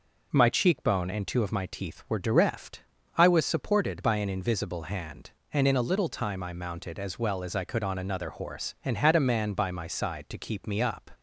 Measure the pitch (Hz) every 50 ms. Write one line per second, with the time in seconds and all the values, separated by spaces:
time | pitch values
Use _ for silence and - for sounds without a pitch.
0 | _ _ _ _ _ _ - 139 120 117 - - - 185 156 - _ 123 101 92
1 | 87 90 - 104 98 - - 127 107 95 113 101 92 - - - 101 85 - -
2 | - - 113 101 87 110 113 147 208 165 - - - - - - - _ _ _
3 | _ _ _ - 170 180 175 170 147 - - 151 - - 208 208 - 113 87 82
4 | - 123 107 107 104 98 95 95 90 117 113 98 110 85 90 85 78 82 101 95
5 | 82 78 - - - - _ _ _ _ - 147 135 139 135 131 120 127 180 202
6 | 190 143 - - 120 104 98 95 92 90 87 87 90 90 87 87 - 90 78 -
7 | 98 95 - - 117 107 98 92 90 87 - 98 90 - - 117 107 98 95 92
8 | 92 95 98 90 85 80 - - - 78 76 - - - - _ _ 135 117 98
9 | 123 156 160 160 139 127 120 113 107 104 98 90 101 92 90 87 85 85 - -
10 | 110 90 82 76 71 _ - 95 - - 110 98 - 104 101 101 120 117 - -
11 | _ - - _